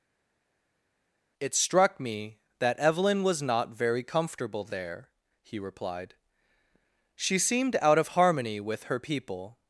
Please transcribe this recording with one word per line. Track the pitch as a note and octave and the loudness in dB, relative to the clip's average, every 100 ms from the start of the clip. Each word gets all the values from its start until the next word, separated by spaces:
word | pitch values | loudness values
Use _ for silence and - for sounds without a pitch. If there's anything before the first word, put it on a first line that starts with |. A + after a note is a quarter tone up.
| _ _ _ _ _ _ _ _ _ _ _ _ _ _ | _ _ _ _ _ _ _ _ _ _ _ _ _ _
"It | C#3 | -4
struck | - - F3 F#3+ - | -2 2 4 4 2
me | B2+ G#2+ G#2+ A2+ _ _ | -8 -6 -8 -14 _ _
that | B2 B2 | 0 4
Evelyn | D3+ E3 G3 G3+ | 2 4 2 2
was | F#3+ D#3+ | 0 0
not | C#3 A#2 - | 0 0 -2
very | A2+ A#2+ A#2+ | -2 0 0
comfortable | B2 D#3+ E3 - A#2 G#2 | 0 -2 -2 -6 -6 -6
there," | G2+ G2 F2 F#2 C3 _ _ _ | -6 -8 -8 -10 -16 _ _ _
he | _ G#2+ | _ -8
replied. | F#2+ - G2 F2 F#2+ - _ _ _ _ _ _ _ _ _ - | -8 -8 -8 -8 -12 -18 _ _ _ _ _ _ _ _ _ -6
"She | - F#3+ | -2 0
seemed | - A#3+ C4 - | 0 0 0 2
out | D3+ D3+ | 4 4
of | D3+ | 4
harmony | F3 F3+ D3+ A#2 G#2 | 4 4 4 -2 -6
with | G#2 G#2+ | -6 -6
her | - B2+ | -4 -6
people." | - C#3 - F#2 F#2+ A#2+ | -4 -6 -6 -10 -12 -18